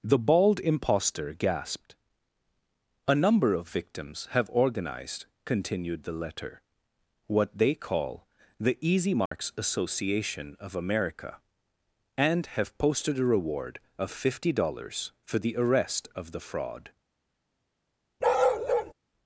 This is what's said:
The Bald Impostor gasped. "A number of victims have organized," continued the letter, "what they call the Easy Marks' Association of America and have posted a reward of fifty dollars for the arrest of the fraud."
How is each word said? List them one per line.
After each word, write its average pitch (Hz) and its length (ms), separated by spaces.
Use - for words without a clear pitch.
The 120 140
Bald 170 420
Impostor 101 760
gasped. - 600
"A 139 60
number 156 400
of 87 160
victims 76 640
have 123 180
organized," 92 800
continued 90 600
the 82 100
letter, 80 480
"what 104 320
they 120 160
call 76 520
the 113 220
Easy 180 320
Marks' - 460
Association 98 1040
of 95 160
America 92 640
and 160 300
have - 320
posted 147 400
a 127 80
reward 78 540
of 95 140
fifty - 400
dollars 76 580
for - 160
the 113 160
arrest 120 580
of 85 160
the 85 100
fraud." 60 520